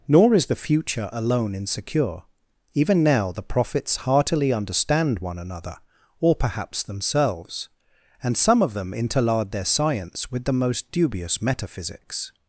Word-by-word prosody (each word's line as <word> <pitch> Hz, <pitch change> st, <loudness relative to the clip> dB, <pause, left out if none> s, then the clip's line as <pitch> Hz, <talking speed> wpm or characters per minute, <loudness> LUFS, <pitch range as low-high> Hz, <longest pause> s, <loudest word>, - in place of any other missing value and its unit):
Nor 180 Hz, +11 st, +8 dB
is 195 Hz, -, +5 dB
the -, -, 0 dB
future 150 Hz, -, -1 dB
alone 115 Hz, -3 st, -1 dB
insecure: 100 Hz, -, -3 dB, 0.5 s
even 160 Hz, +4 st, +3 dB
now 125 Hz, -11 st, +3 dB
the -, -, -9 dB
prophets -, -, -1 dB
heartily 140 Hz, +1 st, +2 dB
understand 120 Hz, -, +1 dB
one 90 Hz, -1 st, -7 dB
another, 85 Hz, -1 st, -10 dB, 0.4 s
or 165 Hz, 0 st, +4 dB
perhaps 125 Hz, -9 st, -4 dB
themselves; 100 Hz, -, -2 dB, 0.5 s
and 120 Hz, -2 st, -1 dB
some 230 Hz, +1 st, +6 dB
of 185 Hz, -, +1 dB
them 95 Hz, -2 st, -6 dB
interlard 115 Hz, -2 st, 0 dB
their 100 Hz, -3 st, -4 dB
science 130 Hz, -, 0 dB
with 125 Hz, 0 st, -5 dB
the 140 Hz, -, +1 dB
most 125 Hz, -2 st, -1 dB
dubious 100 Hz, -, 0 dB
metaphysics. 105 Hz, -7 st, -5 dB
120 Hz, 140 wpm, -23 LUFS, 100-150 Hz, 0.5 s, Nor